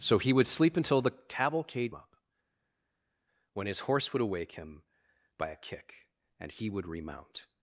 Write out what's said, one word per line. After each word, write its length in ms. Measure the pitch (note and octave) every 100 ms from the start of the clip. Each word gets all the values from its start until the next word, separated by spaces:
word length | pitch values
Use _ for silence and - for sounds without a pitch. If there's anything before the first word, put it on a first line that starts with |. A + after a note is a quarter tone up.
So 160 | - G#2+
he 160 | C3
would 140 | C3 A#2+
sleep 300 | - E3 E3+
until 260 | D3 C#3
the 80 | B2
cavalcade 800 | - _ - C3+ D#3+ D3+ B2 A#2+
up, 220 | - - _ _ _ _ _ _ _ _ _ _ _ _ _ _
when 120 | G2+ G2+
his 240 | F#2+ -
horse 240 | C#3 -
would 80 | C3
awake 320 | A2 F2+ E2+
him 320 | - D#2 D2+ _ _ _ _ _ -
by 100 | D#2+
a 100 | D#2
kick, 520 | - G2 - - _ _ _ _
and 140 | E2
he 180 | - A2
would 160 | G2
remount.' 640 | E2+ E2 D#2 C#2 - - - _